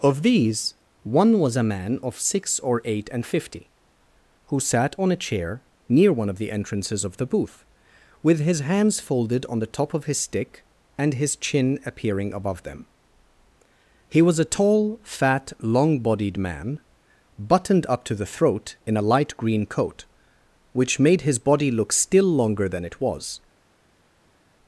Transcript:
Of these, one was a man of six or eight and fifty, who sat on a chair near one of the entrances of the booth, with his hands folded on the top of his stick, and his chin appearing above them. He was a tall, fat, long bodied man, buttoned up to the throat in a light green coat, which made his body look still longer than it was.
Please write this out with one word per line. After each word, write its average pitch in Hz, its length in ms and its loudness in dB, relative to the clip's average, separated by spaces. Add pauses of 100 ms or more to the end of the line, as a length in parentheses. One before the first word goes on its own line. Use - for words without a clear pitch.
Of 139 200 2
these, 147 500 2 (300)
one 196 360 4
was 131 160 2
a 127 80 2
man 104 380 -2
of - 180 -8
six - 400 -4
or 120 260 -2
eight 107 280 -4
and 117 100 -4
fifty, - 460 -6 (760)
who 143 120 -2
sat 123 380 0
on 185 140 0
a 180 100 -2
chair 92 400 -6 (280)
near 170 240 6
one 110 160 -2
of 95 80 -6
the 107 160 -6
entrances 101 500 -4
of 98 140 -8
the 127 80 -2
booth, 147 400 -4 (580)
with 160 160 4
his 156 220 0
hands 202 400 0
folded 120 460 -2
on 117 120 -4
the 110 80 -2
top - 260 -4
of 151 120 -4
his 143 120 -2
stick, - 460 -6 (340)
and 143 180 0
his 143 200 -2
chin 135 500 0
appearing 101 480 -4
above 98 300 -6
them. 73 220 -14 (1200)
He 156 120 4
was 165 180 4
a 156 60 2
tall, 214 580 0
fat, - 560 -2
long 131 400 2
bodied 107 380 -2
man, 98 420 -6 (580)
buttoned 170 500 2
up 120 180 -4
to 117 100 -4
the 101 100 -4
throat - 600 -2
in 110 100 0
a 107 80 2
light 127 320 2
green 110 300 0
coat, - 400 -6 (680)
which 127 280 0
made 165 220 6
his 131 180 0
body 143 320 2
look 110 200 0
still - 360 2
longer 107 420 2
than 87 160 -6
it - 160 -10
was. 98 400 -6 (1300)